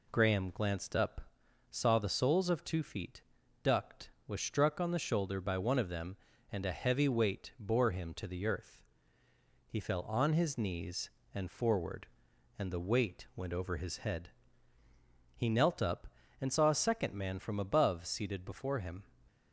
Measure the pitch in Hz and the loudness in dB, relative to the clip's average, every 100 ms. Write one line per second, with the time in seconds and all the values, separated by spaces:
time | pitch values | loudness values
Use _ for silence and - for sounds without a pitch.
0 | _ 120 110 104 95 - 104 101 - - | _ 4 4 4 0 -2 0 0 -2 0
1 | - - - _ _ _ _ - 120 113 | 0 -2 -12 _ _ _ _ -2 4 8
2 | 101 - 131 175 180 165 - 160 - 104 | 8 6 4 4 4 0 2 0 0 -6
3 | - - _ _ _ _ 135 113 - - | -6 -10 _ _ _ _ 2 2 0 -18
4 | - _ - 101 - - 151 - 175 175 | -20 _ -8 -6 -2 2 2 2 -2 -2
5 | - 113 95 98 95 92 101 135 92 85 | 0 0 0 -2 -2 0 2 0 0 -4
6 | 85 95 _ _ _ 101 95 85 127 127 | -6 -10 _ _ _ -4 -4 -2 -2 0
7 | 143 117 110 - - - 104 117 120 92 | 2 2 0 0 -12 -14 -2 2 2 0
8 | 85 - 90 90 104 101 - - _ _ | -6 -8 -8 -4 -2 -4 -6 -20 _ _
9 | _ _ _ _ _ _ _ 110 - 92 | _ _ _ _ _ _ _ -6 -4 -6
10 | - 113 147 156 165 127 104 87 87 90 | -2 -2 0 0 0 -2 -4 -4 -6 -8
11 | - _ _ 101 92 - 117 101 85 90 | -10 _ _ -6 -6 -2 0 2 -2 -10
12 | - _ _ _ _ - 95 87 90 123 | -16 _ _ _ _ -8 -4 -4 0 0
13 | 107 - - - 90 87 92 82 87 - | 0 -6 -16 -10 -4 -4 -4 -4 -6 -6
14 | 113 85 87 _ _ _ _ _ _ - | -6 -6 -8 _ _ _ _ _ _ -20
15 | _ _ _ - 117 110 156 - 92 - | _ _ _ -4 0 4 2 2 -2 -2
16 | - _ _ - 135 - 151 147 - 226 | -8 _ _ -8 -4 2 2 4 0 -2
17 | 127 101 95 95 - 104 98 156 127 87 | -4 -4 -4 -4 -4 -4 0 2 2 0
18 | 87 - 101 95 92 - 135 135 90 92 | -6 -6 -6 -6 -8 -8 -6 -4 -6 -8
19 | - _ - _ _ | -14 _ -20 _ _